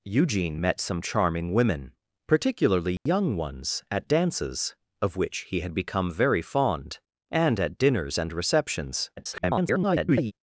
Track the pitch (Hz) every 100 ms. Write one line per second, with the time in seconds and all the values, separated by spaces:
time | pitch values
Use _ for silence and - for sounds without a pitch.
0 | 101 110 165 104 87 78 90 - - 87
1 | - 110 87 82 85 101 123 76 67 _
2 | _ _ - 156 262 - 131 92 85 92
3 | 147 190 185 92 76 67 67 - _ 101
4 | - 151 175 - 69 65 - - _ _
5 | 101 95 90 - - 90 87 82 - 98
6 | 90 82 135 95 - 139 131 78 73 -
7 | _ _ _ 160 165 104 82 85 139 113
8 | 71 78 82 80 - 156 - - 69 65
9 | - - - - 180 - 180 190 190 180
10 | - 127 120 -